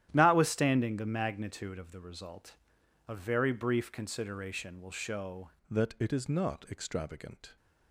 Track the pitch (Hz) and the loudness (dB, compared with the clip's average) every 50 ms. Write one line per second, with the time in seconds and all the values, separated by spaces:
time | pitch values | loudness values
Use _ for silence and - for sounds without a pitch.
0 | _ - - 147 156 175 170 165 156 156 - - 147 139 131 131 120 113 110 101 | _ 2 6 8 8 8 10 8 6 4 4 2 4 4 6 4 2 2 0 -2
1 | 110 110 110 113 110 110 104 101 107 101 - - 104 98 95 92 90 85 92 92 | -2 -2 0 0 0 -2 -2 -4 -8 -8 -6 -8 -8 -8 -8 -10 -12 -12 -14 -14
2 | 87 87 85 85 95 85 85 92 - - - _ _ _ _ _ _ _ _ _ | -14 -12 -12 -12 -12 -12 -14 -14 -18 -20 -20 _ _ _ _ _ _ _ _ _
3 | _ - 113 101 90 110 120 120 131 135 123 107 117 123 120 120 117 - - - | _ -12 -10 -6 0 2 4 4 4 4 2 0 2 2 2 2 2 -2 -8 -8
4 | 107 98 - - 110 101 101 98 95 98 95 - - 92 87 90 90 95 90 - | -8 -6 -4 -4 -4 -4 -4 -6 -6 -6 -6 -8 -8 -10 -12 -12 -12 -10 -8 -8
5 | - - 110 101 98 95 92 92 92 - _ _ _ _ 110 107 113 117 - _ | -6 -4 -4 -4 -4 -6 -8 -10 -12 -16 _ _ _ _ 2 2 2 2 0 _
6 | 117 - 147 135 127 - 147 170 190 156 - - - - - - - - - 87 | -2 0 0 -2 0 0 0 0 0 -2 -4 -6 -12 -14 -12 -10 -8 -4 -4 -4
7 | 78 76 78 73 - - - _ - - - _ _ _ _ _ _ _ | -4 -4 -8 -12 -12 -14 -14 _ -20 -20 -20 _ _ _ _ _ _ _